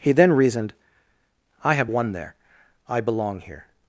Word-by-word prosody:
He 140 Hz, -2 st, +3 dB
then 175 Hz, +3 st, +7 dB
reasoned 120 Hz, -6 st, +1 dB, 0.9 s
I 155 Hz, +2 st, +3 dB
have 135 Hz, -5 st, -1 dB
won 115 Hz, -2 st, -2 dB
there. 85 Hz, -2 st, -12 dB, 0.5 s
I 120 Hz, -, -2 dB
belong 110 Hz, -4 st, -3 dB
here. -, -, -19 dB
120 Hz, 155 wpm, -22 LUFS, 110-135 Hz, 0.9 s, then